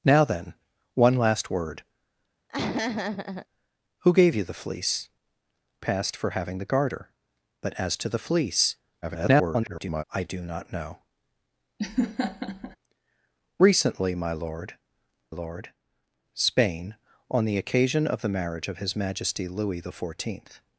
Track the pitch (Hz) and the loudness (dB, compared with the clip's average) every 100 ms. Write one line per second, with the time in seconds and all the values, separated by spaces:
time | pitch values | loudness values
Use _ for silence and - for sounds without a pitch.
0 | - 151 139 87 87 - _ _ _ - | 8 6 6 0 -6 -16 _ _ _ 4
1 | 120 127 113 107 - 92 80 73 _ _ | 6 6 4 2 -2 -4 -4 -8 _ _
2 | _ _ _ _ _ 285 220 185 226 214 | _ _ _ _ _ -6 -4 -2 -4 -4
3 | 190 196 - 185 - _ _ _ _ _ | -6 -6 -8 -12 -14 _ _ _ _ _
4 | 175 175 175 120 92 87 - 92 - - | 4 8 6 4 -2 -6 -8 -4 -4 -4
5 | - _ _ _ _ _ _ _ - 95 | -8 _ _ _ _ _ _ _ -2 -2
6 | 92 - 101 95 90 92 98 135 143 87 | -2 -4 -2 -2 -4 -6 0 0 0 -4
7 | - _ _ _ _ _ 104 - 92 - | -12 _ _ _ _ _ -6 -2 -4 -2
8 | 110 113 - 170 113 - - - _ _ | -2 -4 0 0 2 0 0 -2 _ _
9 | 82 85 82 139 85 95 110 90 95 78 | -8 -2 6 6 6 0 0 -4 -4 -4
10 | 78 98 87 90 87 85 - 87 78 82 | -4 -4 -4 -6 -4 -8 -6 -8 -8 -12
11 | _ _ _ _ _ _ _ _ 208 - | _ _ _ _ _ _ _ _ -4 -2
12 | 202 - - - - - - - _ _ | -2 -2 -6 -6 -10 -10 -14 -16 _ _
13 | _ _ _ _ _ _ 196 - 123 - | _ _ _ _ _ _ 6 6 0 0
14 | 95 90 85 80 82 80 - - _ _ | -2 0 -2 -2 -4 -6 -10 -14 _ _
15 | _ _ _ 82 82 87 - _ _ _ | _ _ _ -10 -8 -10 -14 _ _ _
16 | _ _ _ - - - 107 82 90 - | _ _ _ -4 0 4 2 0 -10 -12
17 | _ _ _ 120 110 101 - 123 127 156 | _ _ _ 0 2 0 0 2 2 2
18 | 151 - 107 98 87 82 90 90 98 104 | 0 -2 -2 -2 -2 -4 -6 -6 -6 -2
19 | 98 95 - - 90 92 104 87 87 - | -4 -4 -6 -6 -6 -2 -2 -2 -6 -8
20 | 87 80 117 92 - - _ | -8 -6 -8 -8 -12 -20 _